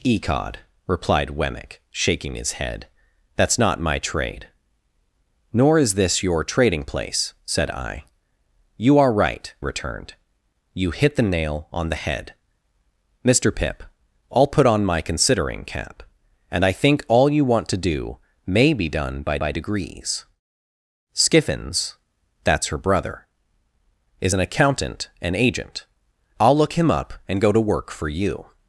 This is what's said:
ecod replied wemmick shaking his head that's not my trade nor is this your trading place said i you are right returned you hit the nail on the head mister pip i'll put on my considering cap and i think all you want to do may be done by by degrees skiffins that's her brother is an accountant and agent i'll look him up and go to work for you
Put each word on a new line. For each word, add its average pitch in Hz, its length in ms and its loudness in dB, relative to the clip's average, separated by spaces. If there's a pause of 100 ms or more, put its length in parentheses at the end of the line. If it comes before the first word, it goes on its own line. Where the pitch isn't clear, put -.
ecod 76 560 -2 (280)
replied 80 420 0
wemmick 71 500 -8 (100)
shaking 76 460 -2
his 57 180 -6
head 58 340 -8 (480)
that's - 240 2
not 104 200 2
my 76 200 -2
trade 64 500 -6 (1040)
nor 143 240 4
is 139 160 2
this 98 300 0
your 85 200 0
trading 90 400 2
place - 500 -6 (120)
said - 240 -2
i 57 360 -10 (720)
you 135 200 4
are 135 160 4
right 85 460 -2
returned 58 560 -8 (580)
you 92 180 -2
hit 143 240 0
the - 60 0
nail 80 500 -2
on 85 180 -4
the 80 60 -2
head - 380 -6 (920)
mister 123 280 2
pip - 320 -6 (480)
i'll 135 160 4
put 143 180 4
on 107 200 4
my 85 160 0
considering 80 640 -2
cap - 380 -12 (480)
and 90 140 2
i 95 60 6
think 143 360 2
all 127 220 6
you 147 160 2
want 117 240 2
to 101 80 -2
do 71 420 -2 (260)
may 120 280 4
be 95 160 -2
done 69 340 -4
by 73 140 -2
by 73 140 0
degrees - 760 -6 (880)
skiffins - 800 0 (480)
that's 78 240 2
her 76 100 -6
brother - 500 -2 (960)
is 95 120 0
an 95 80 2
accountant 131 680 0 (100)
and 87 160 -2
agent - 500 -2 (540)
i'll 127 160 6
look 151 180 2
him 165 180 2
up 73 220 -2 (140)
and 95 140 -2
go 107 100 4
to 113 80 4
work 101 300 -2
for - 180 -8
you 85 420 -4 (200)